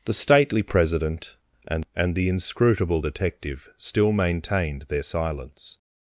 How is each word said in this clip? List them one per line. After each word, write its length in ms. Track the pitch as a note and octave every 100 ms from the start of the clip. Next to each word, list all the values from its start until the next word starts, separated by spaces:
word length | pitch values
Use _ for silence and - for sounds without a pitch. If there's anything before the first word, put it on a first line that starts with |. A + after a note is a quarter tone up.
The 80 | -
stately 500 | - - C#3+ C#3+ A2
president 720 | G2 F#2+ E2 E2 D#2 D#2+ - - _ _ -
and 180 | D#2+ D#2
and 200 | - F2+
the 120 | F2 F#2
inscrutable 760 | F#2 - - A#2+ G#2+ F2 E2
detective 680 | D2 - F2+ - D2+ C2+ - _
still 360 | - A2+ G#2
maintained 720 | G#2 F2 E2+ - G2 D#2+ C#2+
their 200 | - D2
silence. 800 | - E2+ D#2+ D2 C2 - - - _ _